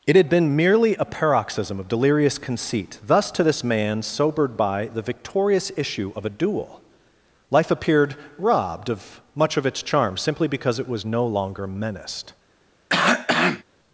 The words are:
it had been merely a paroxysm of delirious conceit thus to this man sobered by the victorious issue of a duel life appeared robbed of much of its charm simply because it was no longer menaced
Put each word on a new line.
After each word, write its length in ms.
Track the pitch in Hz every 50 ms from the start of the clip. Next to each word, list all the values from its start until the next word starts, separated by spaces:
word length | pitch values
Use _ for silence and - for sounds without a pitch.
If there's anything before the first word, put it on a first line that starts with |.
| _
it 80 | - 151
had 140 | 190 180 131
been 260 | 170 175 170 151 139
merely 400 | 151 165 180 202 226 233 220 190
a 100 | - 139
paroxysm 720 | - - - 160 156 139 117 101 - - - 101 - 101 95
of 80 | 92
delirious 500 | 92 117 113 131 139 147 151 147 139 -
conceit 640 | - - - 123 107 - - - 110 90 - - - 104
thus 240 | 104 151 202 202 -
to 120 | - -
this 220 | 175 160 147 - -
man 380 | 120 113 110 107 104 107 110
sobered 540 | 110 - - - 143 156 147 156 147 131 110
by 300 | 101 107 98 98 101 107 - 117
the 80 | 113
victorious 720 | 104 123 120 - - - - 196 196 202 202 185 - - -
issue 380 | - 139 - - - 101 95 -
of 100 | 104 98
a 40 | 107
duel 520 | 101 - 160 202 202 120 - - - - _ _ _ _ _ _ _ _ _ _ _ _ _ _
life 180 | 135 151 165 -
appeared 460 | 175 - - - 156 147 147 143 135 - - - -
robbed 520 | - 180 226 233 147 98 90 82 85 98 127
of 320 | 113 95 - - - - _ _ _
much 220 | 147 156 151 -
of 80 | 151 135
its 180 | 135 - - -
charm 340 | - - 147 123 101 95
simply 300 | - - 156 147 - 165
because 320 | 143 139 131 - 135 117 120
it 80 | 131
was 180 | - 123 107 95
no 200 | 110 110 117 123
longer 420 | 117 107 101 98 95 95 - 98
menaced 680 | 98 95 98 110 110 101 87 - - - - - - - _ _ _ _ _ _ _ _ _ _ _ - - - - 247 - - - - - 180 185 - - - _ _ _ _ _